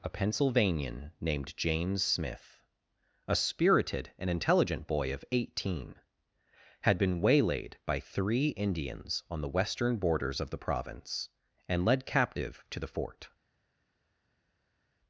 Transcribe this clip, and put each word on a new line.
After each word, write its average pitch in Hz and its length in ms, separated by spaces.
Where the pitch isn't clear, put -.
A 85 60
Pennsylvanian 92 1000
named 73 340
James 85 480
Smith, - 600
a - 80
spirited 147 800
and 92 140
intelligent 87 560
boy 69 260
of 67 180
eighteen, 98 640
had 101 160
been 92 240
waylaid 92 640
by 71 140
three 113 500
Indians 80 800
on 80 120
the 71 80
western 107 480
borders 80 440
of 71 80
the - 80
province - 720
and 90 160
led 131 220
captive - 640
to - 80
the - 80
fort. - 420